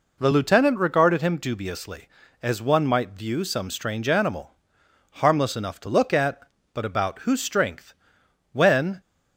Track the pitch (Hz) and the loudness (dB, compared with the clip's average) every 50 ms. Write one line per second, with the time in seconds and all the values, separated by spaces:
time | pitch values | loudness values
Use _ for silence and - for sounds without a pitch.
0 | _ _ _ _ 131 135 139 147 139 - 190 226 269 285 254 196 185 165 - 160 | _ _ _ _ 0 2 2 2 4 4 4 4 4 4 2 0 -2 0 4 4
1 | 160 170 175 147 160 175 175 147 - 131 117 98 98 92 87 - - 107 90 - | 4 4 4 2 0 -2 -2 -2 -4 -6 -6 -4 -6 -8 -8 -10 -12 -14 -14 -16
2 | - _ _ _ _ _ _ _ - 120 120 101 113 131 151 160 151 135 123 123 | -16 _ _ _ _ _ _ _ -4 -4 -4 -2 0 2 2 2 2 2 0 0
3 | 117 95 98 98 110 110 117 156 196 - - 117 92 92 - - - 113 107 113 | -2 -4 -10 -10 -6 -4 -4 -4 -4 -4 -6 -6 -6 -8 -10 -8 -6 -6 -6 -4
4 | 110 127 156 202 214 165 95 80 71 - _ _ _ _ _ _ _ _ _ _ | -2 0 0 0 0 -2 -4 -6 -12 -16 _ _ _ _ _ _ _ _ _ _
5 | _ _ _ - - 147 160 147 139 123 - 113 104 92 - - - 104 131 202 | _ _ _ 2 2 2 4 4 0 -2 -2 -6 -6 -8 -8 -10 -8 0 2 2
6 | 254 - - 147 139 143 - _ - _ _ _ _ _ _ 120 110 107 90 110 | 2 2 0 0 0 0 -4 _ -20 _ _ _ _ _ _ -6 -6 -4 -2 -2
7 | 98 95 - - - - 269 247 - - - 202 165 95 80 - - - _ _ | -2 -2 -4 -6 -4 -2 -2 -2 -4 -4 -2 -2 -2 -2 -4 -14 -20 -20 _ _
8 | _ _ _ _ _ _ _ _ _ _ _ 120 165 196 143 131 147 185 196 180 | _ _ _ _ _ _ _ _ _ _ _ 4 4 4 4 4 0 -2 -6 -8
9 | _ _ _ _ _ _ _ | _ _ _ _ _ _ _